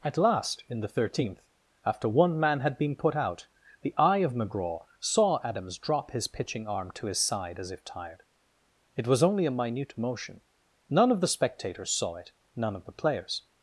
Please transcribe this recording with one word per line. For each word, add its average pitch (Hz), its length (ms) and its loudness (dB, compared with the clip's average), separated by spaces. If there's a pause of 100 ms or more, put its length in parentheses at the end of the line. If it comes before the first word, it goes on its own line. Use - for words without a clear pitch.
At 147 140 -2
last, 196 500 2
in 120 120 -4
the 104 80 -4
thirteenth, 107 580 0 (400)
after 107 240 0
one 160 300 6
man 151 220 2
had 139 160 0
been 147 180 0
put 147 200 0
out, 104 320 -2 (340)
the - 160 -4
eye 175 200 6
of 170 160 2
McGraw 101 520 -4 (140)
saw 196 440 4
Adams 98 340 -6
drop 147 340 -2
his 120 160 -4
pitching - 400 -6
arm 95 260 -4
to - 140 -8
his 95 120 -4
side 90 400 -2
as 92 120 -8
if 92 120 -12
tired. 85 400 -12 (720)
It 117 120 -4
was 127 160 4
only 190 220 4
a 143 60 0
minute 123 460 -4
motion. 117 440 -6 (480)
None 220 220 4
of 202 100 2
the 170 60 2
spectators 101 640 -2
saw 85 240 -2
it, 90 160 -14 (240)
none 110 200 -2
of 92 100 -12
the - 60 -14
players. - 520 -4 (200)